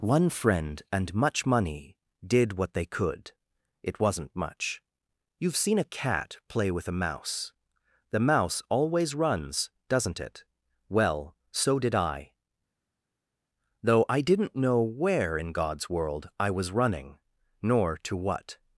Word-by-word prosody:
One 155 +11 +4
friend 80 - +1
and 95 -3 -1
much 145 +9 +2
money 85 - 0 0.3
did 120 +1 +4
what 95 -1 -3
they 85 - -2
could; - - -4 0.5
it - - -6
wasn't - - 0
much. - - -4 0.6
"You've 180 -1 -1
seen 215 +1 +4
a 195 - +3
cat - - -3
play 100 -5 0
with 85 0 -5
a - - -3
mouse? 85 -4 -3 0.6
The - - 0
mouse - - +3
always 160 +2 +2
runs, 145 - 0 0.2
doesn't 125 -9 +1
it? - - -11 0.5
Well, 75 -2 +1 0.2
so 135 0 +3
did 125 -3 0
I, 75 -8 -1 1.5
though 115 0 +6
I 135 +5 +3
didn't 195 +7 +3
know 130 -3 +3
where 115 - +1
in 80 +1 -4
God's 75 -3 -2
world 80 -4 -4
I 100 0 +1
was 95 -1 -2
running, 90 - 0 0.4
nor 105 -7 +3
to 95 - -5
what." 95 +2 -4
100 Hz, 140 wpm, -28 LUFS, 85-130 Hz, 1.5 s, though